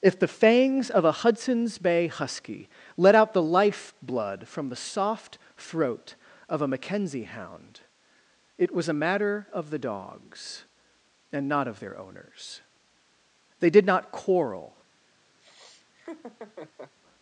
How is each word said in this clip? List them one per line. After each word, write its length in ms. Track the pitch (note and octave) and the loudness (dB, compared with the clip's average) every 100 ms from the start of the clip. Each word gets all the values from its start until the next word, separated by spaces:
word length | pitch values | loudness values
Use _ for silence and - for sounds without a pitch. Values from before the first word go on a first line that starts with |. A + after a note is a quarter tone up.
If 160 | F#3+ F3 | 4 4
the 100 | E3 | -2
fangs 600 | - A3 A#3+ C4+ C4+ A#3 | 4 6 6 4 0 0
of 160 | F#3+ | 2
a 60 | D#3+ | 2
Hudson's 640 | D3+ A#3 A3 - A#3 A#3 - | 2 0 0 -2 -2 -2 -2
Bay 300 | F#3 E3+ E3 | 0 0 -2
husky 640 | - C#3 - - G2+ - - - - | -4 -8 -8 -12 -14 -16 -20 -14 4
let 160 | F#3 | 6
out 200 | A3 A3 | 8 6
the 80 | G3+ | 2
life 520 | D#3+ F3+ G#3 G3 - _ | 2 4 2 0 -16 _
blood 460 | B2 B2 G2+ F#2+ F#2+ | -6 -4 -4 -8 -12
from 220 | - C#3 | -10 -10
the 60 | |
soft 640 | A#2+ - G#3+ G3+ A3 - - _ - | -10 -8 -4 -2 -4 -10 -20 _ -20
throat 580 | - E3 C#3 A2 - - - - - | -8 -2 -2 -2 -12 -20 -20 -20 -8
of 120 | D#3 | -4
a 60 | C#3 | -2
Mackenzie 560 | C3 - G#3 F#3+ C#3 | -4 -4 -6 -4 -8
hound, 580 | G2+ A2 F2+ F2 - - _ _ _ _ _ _ _ - | -12 -14 -16 -18 -20 -20 _ _ _ _ _ _ _ -2
it 160 | F3 | 0
was 160 | D4 D#3+ | 0 -2
a 40 | |
matter 540 | D3+ D#3+ G3+ G#3 G#3 G3+ | -2 0 0 -2 -4 -6
of 160 | - D3+ | -10 -6
the 100 | D3+ | -6
dogs, 880 | B2+ G2+ F#2 - - - - - - _ _ _ _ _ _ | -6 -8 -10 -18 -20 -20 -18 -18 -20 _ _ _ _ _ _
and 160 | D3 C#3 | -6 -2
not 200 | D3 B2+ | -2 -2
of 120 | G2 | -8
their 180 | G2+ - | -14 -14
owners. 640 | F#2+ F#2+ - - - - _ _ _ _ _ _ _ _ _ _ | -18 -20 -20 -20 -20 -20 _ _ _ _ _ _ _ _ _ _
They 100 | F3 | 6
did 160 | G3+ | 6
not 260 | G3 F#3 - | 6 0 -2
quarrel. 640 | - - F#3 C3+ F#2 C2 _ _ _ _ _ _ _ _ - - - _ _ - D#4+ A#3 _ G#3+ F#3 D3+ - C3+ _ _ _ | -8 -2 0 0 -6 -14 _ _ _ _ _ _ _ _ -20 -20 -20 _ _ -20 -18 -20 _ -20 -18 -20 -20 -20 _ _ _